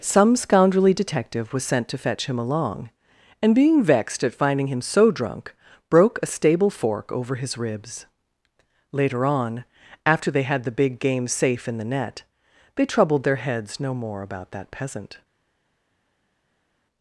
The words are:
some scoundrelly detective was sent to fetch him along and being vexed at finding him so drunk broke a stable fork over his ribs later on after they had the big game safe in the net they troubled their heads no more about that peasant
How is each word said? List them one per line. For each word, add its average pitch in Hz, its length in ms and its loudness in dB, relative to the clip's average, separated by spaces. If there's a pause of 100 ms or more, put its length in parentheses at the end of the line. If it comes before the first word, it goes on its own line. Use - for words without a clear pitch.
some 214 320 4
scoundrelly 190 600 4
detective 123 580 -4
was 131 100 -4
sent 123 260 -2
to 139 80 -8
fetch 120 280 -4
him 123 140 -4
along 123 500 -4 (500)
and 220 140 4
being 285 300 6
vexed 135 400 2
at 123 100 -2
finding 139 320 0
him 135 160 -4
so 214 300 4
drunk - 420 -8 (380)
broke 180 300 6
a - 60 -4
stable 175 440 2
fork 107 400 -6
over 123 240 -4
his 127 200 -8
ribs 110 520 -10 (840)
later 135 360 0
on 120 360 -2 (400)
after 160 280 2
they 139 100 0
had 135 220 -2
the 127 80 -4
big 127 280 0
game 127 280 -2
safe 123 400 -2
in 113 100 -6
the 107 80 -6
net 120 380 -6 (540)
they 277 80 2
troubled 151 380 2
their 139 120 0
heads 120 440 -6
no 135 140 -4
more 110 300 -8
about 98 260 -12
that 98 220 -12
peasant - 480 -12 (1800)